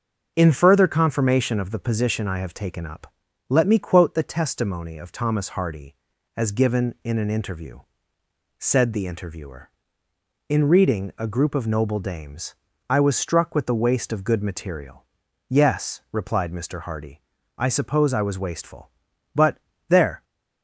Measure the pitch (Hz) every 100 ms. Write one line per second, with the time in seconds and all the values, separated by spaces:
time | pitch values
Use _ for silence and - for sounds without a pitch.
0 | _ _ _ - 165 143 180 196 185 165
1 | 160 - 131 131 - 107 95 107 - 107
2 | 120 - 104 92 92 - 98 87 82 76
3 | - _ _ _ _ 139 165 220 - 185
4 | 170 - - 170 156 - 107 87 82 80
5 | 87 - 117 110 95 - 87 76 69 _
6 | _ _ _ - 110 104 127 123 123 -
7 | 113 113 104 107 101 82 76 58 _ _
8 | _ _ _ _ _ _ - 139 123 104
9 | 92 87 87 78 71 65 - _ _ _
10 | _ _ _ _ _ 147 147 180 180 104
11 | 98 - 113 107 147 139 113 110 110 104
12 | 95 85 71 78 - _ _ _ _ 139
13 | 143 135 - 165 165 156 - 117 120 127
14 | - 107 98 113 104 - 98 80 67 -
15 | _ _ _ _ _ 135 143 92 - -
16 | _ 110 95 104 87 87 - 87 87 78
17 | 73 69 _ _ _ - 127 131 131 151
18 | 151 120 101 92 92 82 - - - _
19 | _ _ _ 143 151 - _ _ _ 180
20 | 117 78 _ _ _ _